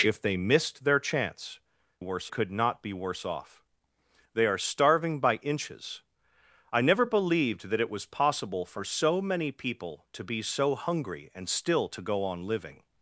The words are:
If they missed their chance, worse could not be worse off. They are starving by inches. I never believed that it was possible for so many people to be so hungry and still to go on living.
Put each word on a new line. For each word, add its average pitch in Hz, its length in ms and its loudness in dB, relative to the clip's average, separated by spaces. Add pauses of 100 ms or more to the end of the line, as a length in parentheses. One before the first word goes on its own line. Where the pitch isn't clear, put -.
If - 180 0
they 98 160 0
missed 117 460 2
their 143 160 6
chance, - 600 -4 (380)
worse 92 320 -6
could 101 240 -2
not 113 320 0
be 101 100 -8
worse 92 320 -6
off. - 380 -8 (720)
They 113 120 4
are 98 120 2
starving 156 640 2
by 123 160 4
inches. - 640 -8 (680)
I 120 100 2
never 190 240 6
believed 165 640 0
that 107 100 2
it 113 100 0
was 104 160 -6
possible 104 600 0
for 101 180 -8
so 170 380 0
many 175 300 -2
people 90 600 -8
to - 120 -10
be 110 180 -4
so 139 340 0
hungry 107 580 -4
and 92 140 -8
still 147 420 0
to - 120 -12
go 98 220 -2
on 90 220 -4
living. 85 360 -6 (200)